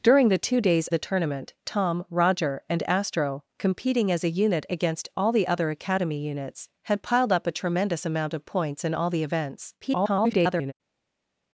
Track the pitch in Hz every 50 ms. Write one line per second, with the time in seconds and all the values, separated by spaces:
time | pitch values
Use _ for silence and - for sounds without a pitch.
0 | - 226 269 277 262 220 190 180 - - 247 254 208 190 170 165 160 - 170 160
1 | - - 196 185 170 151 143 135 131 - _ _ _ - - 208 196 175 170 175
2 | 175 _ 170 175 170 180 190 - 165 143 135 - _ _ 170 165 - - 180 190
3 | 202 - - 165 147 139 139 143 _ _ _ _ - 190 180 - - 254 254 240
4 | 214 190 175 165 - 170 165 180 208 214 185 156 - - 180 165 - 165 160 -
5 | - - _ - 190 220 233 226 180 - 175 170 170 156 156 _ - - 190 190
6 | 185 160 151 147 147 151 143 143 139 135 _ - - _ _ _ _ - 208 202
7 | - - 240 247 254 214 196 175 _ 170 - - - 175 175 175 202 202 175 156
8 | - 165 160 160 156 151 165 151 _ - - 190 165 147 143 - - 165 160 151
9 | 170 175 175 160 156 151 165 165 151 139 - - - - _ _ - - 269 180
10 | 196 208 202 190 220 226 226 196 170 165 175 170 139 135 - _ _ _ _ _
11 | _ _ _ _ _ _ _ _ _ _ _